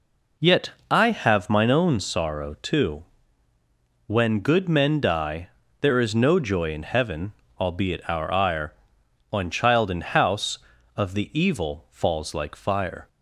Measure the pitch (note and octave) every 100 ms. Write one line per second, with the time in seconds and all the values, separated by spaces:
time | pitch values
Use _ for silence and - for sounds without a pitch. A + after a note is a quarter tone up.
0 | _ _ _ _ D#3+ F3+ - - _ D#3+
1 | A3+ G#3+ - G#2+ - G#2 A2+ C#3+ F3+ A2+
2 | - F#2 D#2+ D2+ D2 D2+ - D#3 G2 D2
3 | - _ _ _ _ _ _ _ _ _
4 | - G#2+ A#2 G#2+ G2 F3 F3+ D3+ C#3+ D3+
5 | A2+ E2 D2+ D#2+ F2 _ _ _ C#3+ B2+
6 | A#2 A2+ B2+ F#3 A2 F#2+ D#2+ D#2 D#2 A#2+
7 | A#2 D#2 G2+ - _ _ F#2 F2 F#2+ E2
8 | - E2 D#2+ F#2 G2 D#2+ D2+ _ _ _
9 | _ _ _ G#2 F2+ - A#2+ A#2+ G#2 F2
10 | - D#3+ G#2+ G2+ - - - _ _ -
11 | G2 G2+ F#2 D3+ F#3+ C#3+ D#2+ D2 _ _
12 | F#2 D#2+ D#2 D#2+ D2+ - - G2 F#2 -
13 | - _